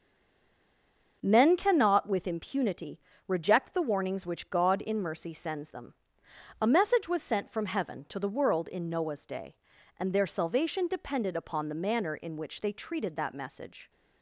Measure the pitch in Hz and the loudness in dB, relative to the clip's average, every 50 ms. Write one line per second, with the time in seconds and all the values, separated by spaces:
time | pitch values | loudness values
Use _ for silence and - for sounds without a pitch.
0 | _ _ _ _ _ _ _ _ _ _ _ _ _ _ _ _ _ _ _ _ | _ _ _ _ _ _ _ _ _ _ _ _ _ _ _ _ _ _ _ _
1 | _ _ _ _ - 196 208 226 269 320 359 339 - 392 370 302 233 202 196 202 | _ _ _ _ 2 6 6 8 8 8 6 4 4 4 4 6 4 4 4 2
2 | - 220 202 185 - 190 170 170 - - - 277 262 214 175 - - 151 151 _ | 2 2 -2 -2 0 -2 -4 -4 -6 -6 -2 0 0 0 -2 -4 -8 -10 -12 _
3 | _ _ _ _ _ - 185 180 156 202 208 262 - - _ 370 330 247 208 190 | _ _ _ _ _ -2 -2 0 4 6 4 4 4 0 _ -2 0 2 0 0
4 | 185 185 190 190 - 175 170 - - _ - 170 175 185 190 190 - - 220 214 | 0 0 -2 -4 -4 -4 -6 -6 -6 _ 0 2 4 4 4 2 0 -4 -2 -2
5 | 190 165 160 - - 170 160 - - 165 156 151 143 - - 120 120 - _ _ | -2 -4 -4 -6 -8 -8 -8 -6 -4 -4 -4 -4 -6 -10 -12 -14 -14 -14 _ _
6 | _ _ _ _ _ - - - - - - - 220 226 262 349 415 - 480 453 | _ _ _ _ _ -20 -20 -20 -20 -20 -6 -2 2 4 6 6 6 6 4 2
7 | - - 349 339 - - 233 202 202 - - 226 214 180 180 214 165 - - 127 | 2 0 -2 0 0 0 0 -2 -2 -4 -4 -4 -4 0 -2 -2 -2 -2 -8 -14
8 | 143 _ - 180 185 202 202 269 285 240 180 160 165 - - 180 170 165 165 170 | -12 _ -6 -4 -4 -2 0 0 2 2 2 0 -2 -4 -6 -6 -4 -2 -2 -2
9 | 160 156 147 143 - - 135 123 82 67 _ _ _ _ _ - - - _ _ | -2 -2 -4 -6 -8 -8 -8 -10 -10 -12 _ _ _ _ _ -20 -20 -20 _ _
10 | 185 190 175 202 196 175 - - 170 165 180 262 320 311 - 381 359 339 370 - | -4 0 2 2 2 2 0 0 0 2 2 0 0 0 0 -2 -2 -2 -2 -4
11 | - - 285 254 214 190 160 165 - - - 156 151 151 151 160 175 202 233 233 | -4 -4 -2 0 0 0 -2 -4 -6 -2 -4 -4 -2 -2 -4 -4 -2 0 0 0
12 | 196 160 156 - - 165 160 151 160 - - - - 208 208 - - - 339 320 | -2 -2 -4 -6 -6 -8 -6 -6 -8 -8 -8 -4 -4 -4 -4 -4 -8 -6 -6 -4
13 | 214 175 160 151 151 - - 139 135 - - - - - - - - _ _ _ | -4 -4 -4 -4 -4 -4 -4 -8 -10 -8 -10 -12 -12 -14 -14 -20 -20 _ _ _
14 | _ _ _ _ | _ _ _ _